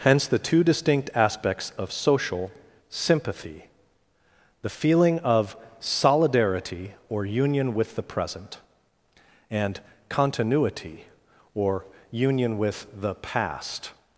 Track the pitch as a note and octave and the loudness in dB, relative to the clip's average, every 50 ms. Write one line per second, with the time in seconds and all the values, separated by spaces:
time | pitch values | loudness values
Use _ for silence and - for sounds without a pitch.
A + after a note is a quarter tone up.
0 | - C3+ C#3 C#3+ - - C3 A2 - - D#3+ E3 F3 E3 D#3 - - D#3+ C#3+ C#3 | 6 6 4 4 4 2 0 0 2 2 2 4 6 4 2 2 2 2 2 2
1 | C3+ - - A#2 A2 G#2 - - - G2 F#2+ - - - - - G2 F#2 - - | 0 -2 2 2 2 2 2 -2 -2 -2 -2 -2 -8 -12 -8 -8 -8 -6 -8 -2
2 | - D3+ C#3+ C3+ - - F#2 F2+ F#2 F#2 - - - - _ _ _ _ - - | 2 2 2 2 0 -4 -6 -6 -6 -8 -12 -20 -20 -20 _ _ _ _ -12 -6
3 | - - E3+ D3+ - - F2+ - - E2+ D#2 E2+ - _ _ _ _ _ _ _ | 0 0 0 0 0 -6 -10 -8 -12 -16 -16 -16 -20 _ _ _ _ _ _ _
4 | _ _ _ _ _ _ _ _ _ _ _ _ - - - - - D3+ D#3+ E3+ | _ _ _ _ _ _ _ _ _ _ _ _ -8 -8 -6 0 2 4 4 6
5 | F3 E3+ E3 E3 - B2+ A#2 A2+ G#2 G2 - - - - - - - - - - | 4 4 2 0 2 2 2 4 2 0 -6 -18 -20 -20 -20 -12 -8 -6 -2 2
6 | - C#3 C#3 D#3 E3 C#3+ B2+ B2 A2+ G2+ F#2 F2+ F2+ - F2+ F2 F#2 G2+ - _ | 4 4 6 6 4 4 4 4 4 2 0 -2 -4 -8 -10 -10 -10 -12 -14 _
7 | _ _ A2+ G#2 G2+ G2 G#2+ A#2+ C3+ C#3+ C#3+ C#3 C3 B2+ A2 A2 A2+ - - - | _ _ -4 -4 -4 -2 0 0 0 2 0 0 0 0 0 -2 -2 -2 -2 -8
8 | G2 - - - E2+ D#2+ - - F#2+ - - - _ _ _ _ _ _ _ _ | -8 -4 -4 -4 -4 -4 -8 -12 -14 -16 -18 -20 _ _ _ _ _ _ _ _
9 | _ _ _ _ _ _ _ _ _ _ A2 G#2+ G#2 G2 F#2+ - - - - _ | _ _ _ _ _ _ _ _ _ _ -2 -2 -2 -2 -4 -8 -14 -20 -20 _
10 | _ _ - - C#3 C#3 C3 - A2+ A2 C3 D3+ C#3 G2 - - - E2 D#2 D2+ | _ _ 0 0 0 2 0 -2 0 2 2 2 2 0 -2 -6 -14 -14 -14 -16
11 | - - _ _ _ _ _ _ _ _ _ G#2+ G2+ G2 F#2+ F#2+ - - - - | -20 -20 _ _ _ _ _ _ _ _ _ -2 0 0 0 -2 -6 -12 -20 -20
12 | - _ - A2+ C3 C3+ C3+ C3 B2 A#2 A2 G#2 G#2+ G#2 F#2+ - - - - G2+ | -18 _ -4 0 0 0 2 2 0 0 0 0 -2 -2 -2 -6 -14 -16 -12 -6
13 | G2 G#2 F#2 - - - - A#2+ G#2+ F2 D2 C2 - - - - - - - _ | -6 -6 -6 -6 -12 -4 -2 -2 -2 -2 -6 -10 -10 -12 -12 -12 -14 -16 -18 _
14 | _ _ _ | _ _ _